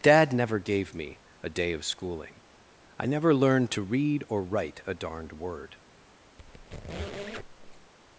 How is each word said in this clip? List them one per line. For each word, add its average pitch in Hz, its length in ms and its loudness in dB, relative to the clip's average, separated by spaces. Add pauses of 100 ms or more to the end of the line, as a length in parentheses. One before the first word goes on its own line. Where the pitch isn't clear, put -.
Dad 151 320 8
never 120 240 0
gave 98 380 -2
me 73 240 -10 (240)
a 87 60 -6
day 87 240 -2
of 76 120 -6
schooling. 82 560 -8 (560)
I - 80 -4
never 147 300 4
learned 131 360 4
to 107 120 -2
read 139 460 0
or 104 140 0
write 90 440 -4
a 95 80 -4
darned 80 380 -10
word. 78 440 -10 (2500)